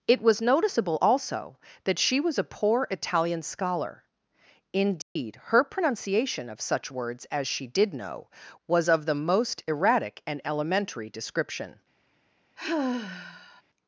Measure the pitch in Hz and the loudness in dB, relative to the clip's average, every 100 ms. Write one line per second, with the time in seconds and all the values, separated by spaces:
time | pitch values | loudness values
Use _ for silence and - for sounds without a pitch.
0 | - 254 226 214 233 285 415 - 175 160 | 4 6 6 4 4 4 4 0 0 2
1 | 190 262 - 117 76 - - - - 180 | 4 4 0 -6 -8 -16 -20 -6 -2 0
2 | - 262 330 269 165 - 208 233 269 196 | 2 2 2 0 -4 0 2 2 0 -4
3 | - 170 170 170 156 - 180 175 113 - | -2 0 0 -2 -6 -4 -2 -2 -4 -8
4 | _ _ _ _ _ _ _ 190 202 170 | _ _ _ _ _ _ _ 0 0 0
5 | - 156 117 - - 233 285 - 330 - | -6 -6 -6 -10 2 2 4 0 -2 -2
6 | - 196 262 - 120 113 - 139 - 127 | 0 0 0 -6 -8 -10 -2 -2 -2 -6
7 | 120 120 - 147 139 - 123 180 208 143 | -6 -6 -4 -4 -4 -6 -4 0 2 0
8 | 95 62 - - - - - 170 165 165 | -8 -8 -12 -20 -20 -20 0 2 4 2
9 | 151 147 160 196 240 - - 147 196 247 | 4 -2 2 0 0 -6 -4 2 4 2
10 | 107 - - 147 147 151 156 190 202 120 | 0 -8 -8 -6 -4 -2 0 0 -2 -8
11 | 110 110 - - - - 95 60 _ _ | -10 -10 -6 -4 -4 -8 -10 -12 _ _
12 | _ _ _ _ _ - 349 320 262 247 | _ _ _ _ _ -12 -4 -2 -2 -2
13 | 202 180 175 175 - - _ _ | -6 -12 -14 -20 -20 -20 _ _